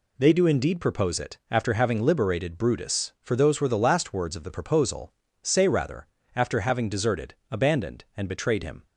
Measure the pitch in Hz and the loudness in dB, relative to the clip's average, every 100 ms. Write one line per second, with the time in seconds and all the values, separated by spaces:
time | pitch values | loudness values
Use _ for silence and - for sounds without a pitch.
0 | _ - 139 165 175 143 143 180 131 - | _ 4 4 6 4 4 0 0 -2 0
1 | 95 82 73 - _ 113 - 107 120 113 | -2 -2 -8 -14 _ -2 0 0 2 2
2 | 123 170 98 87 90 82 117 110 - - | 2 2 0 0 -4 -2 0 0 -4 -6
3 | - _ - 120 147 147 139 107 120 170 | -6 _ -4 2 2 2 0 2 2 2
4 | - 98 85 82 82 - - 160 127 - | -2 -4 -4 -6 -10 -12 0 0 2 -4
5 | - _ _ _ - - 190 107 71 58 | -14 _ _ _ -2 2 2 2 -2 -10
6 | - _ _ 123 123 120 101 123 113 101 | -16 _ _ -4 0 0 0 -2 -2 -2
7 | 110 87 69 - _ 104 131 156 78 62 | -2 -2 -6 -16 _ -2 0 0 -4 -10
8 | - - 98 95 - 107 80 55 _ | -14 -8 -6 -4 -2 -2 -2 -12 _